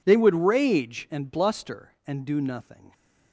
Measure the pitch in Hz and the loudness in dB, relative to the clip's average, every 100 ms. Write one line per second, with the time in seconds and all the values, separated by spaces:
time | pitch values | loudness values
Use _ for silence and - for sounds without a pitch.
0 | - 226 220 170 180 247 285 175 120 117 | 6 6 6 4 2 2 2 0 -2 -12
1 | - 147 139 156 196 - - 101 - _ | -10 -10 -8 -2 -2 -2 -12 -16 -16 _
2 | - 139 135 147 135 123 - - 98 _ | -10 -8 -4 -4 -4 -8 -14 -20 -20 _
3 | _ _ _ | _ _ _